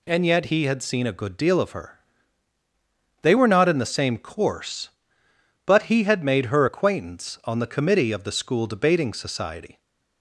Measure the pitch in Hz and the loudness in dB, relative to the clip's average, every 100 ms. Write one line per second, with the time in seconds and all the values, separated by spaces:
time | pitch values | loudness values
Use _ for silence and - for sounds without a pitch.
0 | - 170 175 170 - 156 139 131 - 127 | -2 0 2 2 0 0 0 -2 -2 -2
1 | 123 98 101 90 165 180 104 92 - - | -2 -4 -8 -2 0 0 -2 -8 -14 -20
2 | _ _ _ _ _ _ _ _ _ _ | _ _ _ _ _ _ _ _ _ _
3 | _ _ 151 226 247 185 180 147 113 - | _ _ 2 4 6 6 4 2 -2 -2
4 | 135 117 - - 180 82 - - - _ | -2 -2 -8 -2 -2 -2 -10 -12 -14 _
5 | _ _ _ _ _ _ - 208 - 226 | _ _ _ _ _ _ 4 4 4 2
6 | 202 208 139 135 123 147 127 - 202 185 | 2 2 2 0 2 2 2 2 -2 -2
7 | 87 87 - - - 117 120 - 151 196 | -8 -12 -14 -10 -4 -4 -2 -2 2 2
8 | 120 104 98 - - 120 110 98 147 170 | 2 -2 -4 -8 -4 -4 -4 -2 0 0
9 | 131 - - - 87 82 - - _ _ | -2 -6 -10 -8 -8 -10 -16 -20 _ _
10 | _ _ | _ _